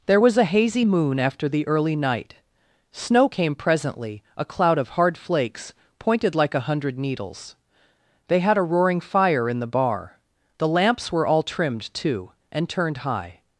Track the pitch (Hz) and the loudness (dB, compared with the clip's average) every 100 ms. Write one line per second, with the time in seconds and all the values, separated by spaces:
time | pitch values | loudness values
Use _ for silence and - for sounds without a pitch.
0 | - 202 240 226 185 208 226 226 226 180 | 4 4 6 4 2 2 2 2 2 2
1 | 147 135 131 - 147 147 143 156 160 151 | 2 0 -2 -2 -4 -2 0 0 0 -2
2 | 139 117 - - _ _ _ _ _ - | -2 -2 -6 -20 _ _ _ _ _ -16
3 | - 240 269 - 160 143 - 160 143 - | 0 4 4 2 -2 -2 0 0 0 -8
4 | 113 104 _ - - - 170 156 123 - | -10 -12 _ -10 -8 0 2 2 0 0
5 | 175 160 - 165 117 - - _ _ _ | 0 0 -2 -2 -2 -6 -18 _ _ _
6 | - 226 202 156 147 143 139 147 139 127 | -2 0 0 0 0 0 -2 -4 -4 -6
7 | 139 127 95 - - - _ _ _ _ | -6 -6 -8 -12 -20 -20 _ _ _ _
8 | _ _ - 175 190 208 170 175 180 175 | _ _ -2 0 4 2 2 2 2 0
9 | - 196 190 143 117 120 117 127 127 101 | 0 2 2 2 0 -2 -2 0 0 -2
10 | 85 _ _ _ _ _ 160 170 202 240 | -8 _ _ _ _ _ 0 2 2 0
11 | - 165 143 156 - - 160 113 - - | -4 -2 2 0 0 -2 -2 -2 -8 -6
12 | 165 110 90 _ _ 151 170 - 165 139 | -4 -4 -8 _ _ -6 -4 -4 -4 -4
13 | 135 110 87 - _ | -6 -6 -8 -18 _